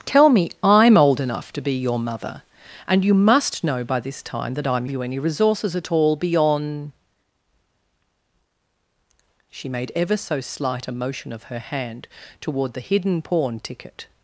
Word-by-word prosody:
Tell 290 +3 +7
me 200 - +3
I'm 215 +3 +8
old 140 -3 +5
enough 125 -4 -5
to 145 - -6
be 140 0 -2
your 125 -2 -2
mother, 115 -1 -7 0.4
and 190 +1 +3
you 205 - +4
must 215 +7 +4
know 135 -6 -1
by 125 +1 -2
this 135 +3 -9
time 120 +1 -6
that 145 -1 -4
I'm 125 -1 -1
you 135 -2 -5
any 125 +1 -5
resources 190 +6 0
at 180 -1 -6
all 155 -2 +3
beyond?" 150 -3 -1 2.6
She - - -10
made 125 0 -6
ever 175 +5 0
so 155 -8 -4
slight 125 -2 -5
a - - -6
motion 125 +2 -7
of 115 -1 -11
her 120 -2 -9
hand 120 -1 -8 0.3
toward 135 -5 -4
the 130 - -8
hidden 190 +1 -1
pawn 135 -10 -2
ticket. - - -13
145 Hz, 165 wpm, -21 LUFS, 125-175 Hz, 2.6 s, I'm